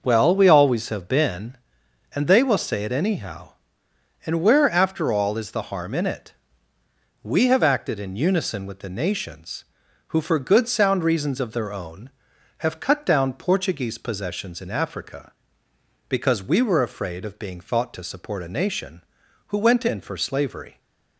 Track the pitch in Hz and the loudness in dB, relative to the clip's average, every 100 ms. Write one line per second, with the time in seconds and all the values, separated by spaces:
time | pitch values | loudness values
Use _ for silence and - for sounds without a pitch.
0 | 131 117 135 190 190 151 143 117 - 104 | 4 4 4 6 8 8 6 2 -2 -6
1 | 87 131 143 90 110 - _ _ _ _ | 0 0 0 -4 -10 -12 _ _ _ _
2 | _ 143 147 202 269 202 - 104 107 127 | _ -4 4 4 4 0 0 -4 -2 -2
3 | 202 180 95 78 80 _ _ _ _ _ | -2 -4 -6 -12 -16 _ _ _ _ _
4 | _ _ - 165 180 269 214 170 185 - | _ _ -4 0 4 4 4 2 0 0
5 | 147 104 101 107 110 113 - 95 90 135 | 0 2 2 0 -4 -6 -6 -6 -4 -2
6 | 196 92 - _ _ _ _ _ _ _ | -4 -6 -12 _ _ _ _ _ _ _
7 | _ _ 107 147 247 254 156 131 - 101 | _ _ -2 2 4 4 4 2 -2 -6
8 | 98 95 165 185 - 104 98 95 95 95 | -4 0 2 0 -2 -6 -8 -8 -8 -4
9 | 160 208 - 78 76 - _ _ _ _ | -2 -2 -8 -12 -14 -16 _ _ _ _
10 | _ 160 - 156 131 214 233 - 196 196 | _ -4 0 -2 4 2 4 2 2 4
11 | 165 165 143 131 120 117 107 101 85 85 | 2 0 -2 -2 -2 -4 -4 -6 -8 -12
12 | 123 _ _ _ _ _ 160 - - - | -18 _ _ _ _ _ -4 -2 0 0
13 | - 147 135 127 - 190 190 143 120 - | 2 2 2 -2 0 0 0 -4 -6 -6
14 | - 95 95 - 92 87 92 117 165 - | -6 -4 -6 -6 -10 -10 -6 -4 -4 -6
15 | - 73 - _ _ _ _ _ _ _ | -12 -16 -18 _ _ _ _ _ _ _
16 | _ 123 135 113 95 185 247 165 120 - | _ 0 2 0 2 0 2 2 0 -4
17 | 95 90 101 - 98 90 - 117 127 - | -6 -6 -8 -8 -10 -10 -2 -2 -2 -10
18 | 87 87 - 98 85 107 196 - 71 82 | -12 -12 -6 -6 -4 -2 -2 -4 -10 -16
19 | _ _ _ _ _ 208 220 240 233 104 | _ _ _ _ _ 0 2 2 0 -4
20 | - 95 - 135 143 82 - _ _ _ | -6 -6 -4 -2 -2 -6 -14 _ _ _
21 | _ | _